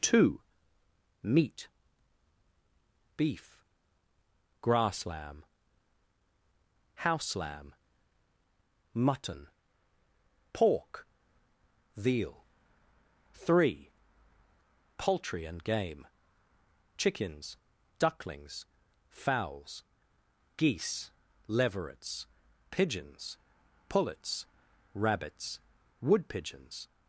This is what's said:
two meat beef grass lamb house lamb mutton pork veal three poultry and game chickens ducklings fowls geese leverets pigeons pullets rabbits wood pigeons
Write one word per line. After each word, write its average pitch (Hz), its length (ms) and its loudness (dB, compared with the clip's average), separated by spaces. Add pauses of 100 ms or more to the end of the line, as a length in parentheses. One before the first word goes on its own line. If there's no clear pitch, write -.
two 180 400 6 (800)
meat 123 460 2 (1500)
beef - 480 -4 (960)
grass 117 440 2
lamb 76 380 -10 (1500)
house - 400 -2
lamb 73 380 -8 (1200)
mutton 113 540 -2 (1040)
pork - 520 2 (920)
veal 110 480 -2 (880)
three 165 580 2 (1040)
poultry 123 460 -2
and 82 220 -10
game 92 420 -4 (880)
chickens 82 600 -4 (420)
ducklings 73 680 -4 (440)
fowls 82 720 -4 (720)
geese - 560 0 (380)
leverets 101 760 -2 (460)
pigeons 95 680 -2 (520)
pullets - 560 -2 (480)
rabbits 98 680 -2 (400)
wood 151 300 2
pigeons 67 600 -10 (180)